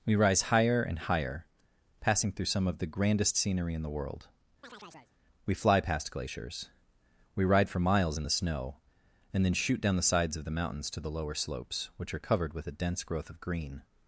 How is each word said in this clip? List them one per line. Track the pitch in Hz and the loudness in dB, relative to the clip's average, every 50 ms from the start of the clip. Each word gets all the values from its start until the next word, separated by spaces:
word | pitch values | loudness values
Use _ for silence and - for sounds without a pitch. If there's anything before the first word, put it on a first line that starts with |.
| _ | _
We | - 107 | 2 4
rise | 101 104 98 95 - - | 6 6 6 4 2 2
higher | - 117 113 113 117 120 120 | 2 4 4 4 4 2 2
and | - - 87 | 0 -2 -4
higher, | 80 - - 92 82 71 64 67 80 - _ _ _ _ _ _ _ _ _ _ _ | -6 -2 0 0 0 0 -4 -6 -10 -12 _ _ _ _ _ _ _ _ _ _ _
passing | - - 95 - - 101 | 0 0 0 2 0 -2
through | - - 92 | -2 -2 -4
some | - - 101 95 | -2 0 0 0
of | 92 85 - | 0 0 -2
the | 92 | -4
grandest | 80 - 95 101 104 107 98 104 - - | -4 0 0 2 2 4 2 2 0 0
scenery | - - 104 95 92 87 85 82 | 0 0 0 0 0 0 -2 -2
in | 80 78 | -4 -4
the | 76 | -4
world. | 73 76 71 71 - - - - _ _ _ _ _ _ - - 247 202 208 175 - 151 123 _ _ _ _ _ _ _ _ | -4 -4 -4 -6 -8 -10 -14 -20 _ _ _ _ _ _ -20 -20 -18 -18 -18 -18 -20 -20 -20 _ _ _ _ _ _ _ _
We | - 92 | -4 -2
fly | - - 110 98 95 | 4 6 6 6 6
past | 78 87 78 73 - - | 4 2 -2 -2 -4 -6
glaciers. | - 71 62 65 - - 55 60 - - - - _ _ _ _ _ _ _ _ _ _ _ _ _ | -6 -6 -6 -6 -8 -8 -10 -10 -10 -12 -14 -14 _ _ _ _ _ _ _ _ _ _ _ _ _
We | - 95 | 2 4
ride | 92 98 98 101 - | 6 6 6 6 4
for | - 95 | 2 0
miles | 87 90 98 101 90 80 73 | 2 4 4 4 4 2 0
in | 80 | -2
the | 73 - | -2 -2
snow, | - - 92 85 80 67 64 65 67 _ _ _ _ _ _ _ _ _ _ _ - | -2 0 0 -2 -2 -2 -4 -8 -10 _ _ _ _ _ _ _ _ _ _ _ 0
and | 95 95 | 2 2
then | 92 90 | 2 2
shoot | - - - 131 - | 0 0 0 -2 0
down | - 101 95 | 2 2 2
the | 90 82 | 2 2
sides | - 90 87 85 82 78 | 2 2 2 2 0 -2
of | 80 73 | -6 -6
the | 76 | -4
mountains | 78 82 87 - - 73 76 - | -4 -2 -2 -4 -4 -6 -8 -8
to | - - | -8 -6
the | 73 78 | -6 -4
lower | 76 80 78 73 73 | -4 -4 -4 -4 -4
slopes, | - - - 71 62 62 _ - - - - _ | -6 -4 -4 -6 -6 -6 _ -8 -10 -10 -10 _
which | - 90 - - | -10 -8 -8 -8
are | 76 | -8
covered | - - 117 92 85 76 73 | 0 0 2 2 2 -2 -4
with | 78 73 | -6 -6
a | - | -8
dense | 71 - 87 87 85 - - | -4 -2 -2 -2 -2 -4 -4
growth | - 85 78 - - | -4 -4 -4 -4 -8
of | 82 - | -14 -10
green. | - 90 87 85 78 69 69 69 - _ _ _ _ | -6 -4 -4 -4 -4 -6 -10 -12 -14 _ _ _ _